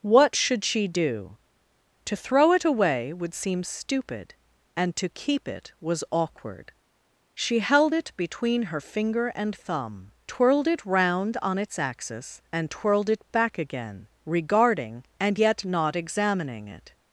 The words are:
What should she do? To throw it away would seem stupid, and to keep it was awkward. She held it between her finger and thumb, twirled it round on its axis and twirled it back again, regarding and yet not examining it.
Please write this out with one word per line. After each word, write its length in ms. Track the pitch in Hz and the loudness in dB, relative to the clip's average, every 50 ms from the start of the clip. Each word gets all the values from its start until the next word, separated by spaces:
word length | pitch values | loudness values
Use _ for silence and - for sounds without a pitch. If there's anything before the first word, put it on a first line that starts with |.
What 340 | - 208 220 262 294 269 - | 4 8 8 8 8 8 4
should 300 | - - - 254 214 - | 0 0 0 0 -2 -2
she 220 | - - 220 208 | -2 -2 -2 -2
do? 500 | 185 170 175 165 139 117 104 95 80 104 _ _ _ _ _ _ _ _ _ _ _ _ _ _ | 0 0 0 0 0 0 -4 -8 -12 -16 _ _ _ _ _ _ _ _ _ _ _ _ _ _
To 100 | - 208 | -8 -8
throw 380 | - - - 254 277 294 330 359 | -8 -4 2 4 6 6 6 6
it 120 | 359 - | 4 4
away 480 | 330 277 220 202 165 135 123 117 139 170 | 2 2 4 4 2 2 0 -2 -6 -6
would 220 | 180 175 170 - | -6 -8 -8 -8
seem 280 | - - 196 185 180 180 | -6 -4 -2 -2 -2 -4
stupid, 720 | - - - - - 269 269 - - 123 104 87 - - _ _ _ _ _ _ _ _ | -6 -10 -12 -6 -4 -4 -4 -4 -6 -10 -10 -10 -14 -20 _ _ _ _ _ _ _ _
and 200 | 170 180 180 170 | -2 -2 -2 -2
to 140 | - 190 175 | -4 -6 -6
keep 380 | _ - - - 285 285 _ | _ -6 -2 -2 -2 -2 _
it 260 | 139 101 - - - _ _ | -6 -10 -10 -12 -18 _ _
was 240 | - 160 170 156 - _ | -4 -4 -2 -2 -2 _
awkward. 640 | - 165 165 - _ - - 113 95 - - - _ _ _ _ _ _ _ _ _ _ _ _ _ | 0 0 0 -2 _ -12 -12 -12 -12 -12 -16 -20 _ _ _ _ _ _ _ _ _ _ _ _ _
She 240 | - - - 240 226 | -8 -4 0 0 0
held 360 | 202 190 277 285 311 311 | 2 4 6 6 6 4
it 200 | 311 330 - - _ | 2 -2 -4 -6 _
between 560 | - 175 170 - - 240 233 240 240 226 170 | -6 -6 -6 -4 -4 -2 0 0 0 -2 -2
her 100 | 160 143 | -4 -8
finger 480 | - - - 208 214 220 220 233 240 240 - | -8 -4 -4 -2 -2 0 0 -2 -2 -4 -4
and 220 | - 208 214 202 | -4 -4 -6 -6
thumb, 560 | - _ - 175 143 123 110 104 98 92 98 _ _ _ - | -8 _ -6 -4 -4 -4 -6 -10 -14 -16 -18 _ _ _ -18
twirled 400 | - - 247 247 277 294 277 320 | 0 4 4 6 6 4 2 0
it 160 | 339 - - | 0 -2 -2
round 520 | 196 185 190 185 180 180 185 196 214 226 - | 2 4 4 4 4 2 0 0 -2 -4 -2
on 160 | - 196 185 190 | -2 -2 -2 -2
its 220 | 208 _ - - | -4 _ -4 -4
axis 600 | 147 131 120 - - - 117 113 131 - - - _ _ | -4 -4 -4 -8 -10 -10 -10 -10 -10 -14 -18 -20 _ _
and 180 | - 165 160 156 | -4 -4 -4 -4
twirled 380 | - - - 214 202 208 208 208 | -6 -2 0 2 2 2 2 0
it 160 | 220 - - _ | -2 -2 -4 _
back 260 | - 226 226 226 - - | 0 0 0 0 -2 -6
again, 480 | 156 - - 127 117 107 101 92 104 _ _ _ _ | -8 -6 -6 -8 -8 -8 -10 -14 -16 _ _ _ _
regarding 760 | 151 165 175 160 147 202 214 233 240 214 160 120 110 113 120 - _ _ _ | -2 -2 -2 0 2 4 4 4 4 2 0 -4 -8 -12 -14 -16 _ _ _
and 220 | 190 208 202 214 | -2 -2 2 2
yet 260 | 220 214 220 - - | 2 2 2 0 -4
not 300 | 185 180 170 156 151 147 | -2 0 0 0 0 -2
examining 720 | 175 170 151 - 208 208 208 202 185 160 135 120 107 104 | -4 -6 -4 -4 -2 0 0 0 0 -2 -6 -8 -10 -12
it. 280 | 104 98 - _ - _ _ _ _ | -14 -16 -18 _ -20 _ _ _ _